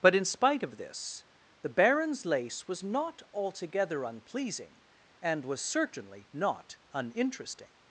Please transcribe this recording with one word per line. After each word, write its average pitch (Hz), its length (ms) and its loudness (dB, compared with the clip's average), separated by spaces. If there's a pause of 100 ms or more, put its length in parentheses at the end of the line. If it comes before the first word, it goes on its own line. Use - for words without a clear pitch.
But 185 140 10
in 190 100 4
spite 269 380 4
of 123 140 -8
this, - 460 -10 (380)
the 151 80 -4
Baron's 269 560 4
lace 131 420 -2
was 180 160 -6
not 277 380 -4 (100)
altogether 185 720 -2
unpleasing, 120 760 -8 (400)
and 156 240 -2
was 135 160 -4
certainly 101 720 -4
not 147 440 -4 (140)
uninteresting. 143 800 -4 (200)